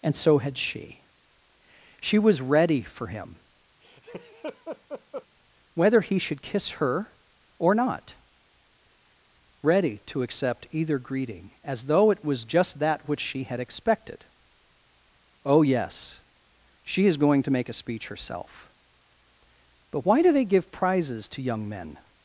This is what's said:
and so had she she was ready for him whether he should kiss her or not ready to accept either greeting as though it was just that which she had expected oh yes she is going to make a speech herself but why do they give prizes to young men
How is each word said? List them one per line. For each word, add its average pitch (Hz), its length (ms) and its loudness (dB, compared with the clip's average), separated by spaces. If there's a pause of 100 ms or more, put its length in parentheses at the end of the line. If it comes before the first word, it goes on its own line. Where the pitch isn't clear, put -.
and 147 120 0
so 151 240 4
had 135 180 -6
she - 440 -10 (960)
she - 180 0
was 208 240 4
ready 147 400 4
for - 260 -12
him 90 280 -12 (2500)
whether 208 260 4
he 190 180 -2
should 151 240 -6
kiss - 300 -6
her 151 400 -2 (460)
or 175 160 4
not 233 400 -4 (1500)
ready 156 440 2
to 131 180 -4
accept - 480 -4
either 156 260 -2
greeting 120 540 -8 (120)
as 131 200 -8
though 170 260 4
it 196 160 -2
was 131 200 -2
just 165 340 0
that 156 280 -2
which 147 140 -4
she - 220 -8
had 120 160 -6
expected - 680 -2 (1200)
oh 143 160 6
yes 123 600 -2 (640)
she - 220 0
is 175 120 4
going 143 260 4
to 139 80 -2
make 127 180 -2
a 117 40 -8
speech - 340 -8
herself - 600 -12 (1200)
but 143 160 -4
why 247 160 4
do 359 80 8
they 277 140 2
give 185 260 2
prizes 165 580 -2
to - 140 -10
young 110 260 -4
men 92 300 -12 (260)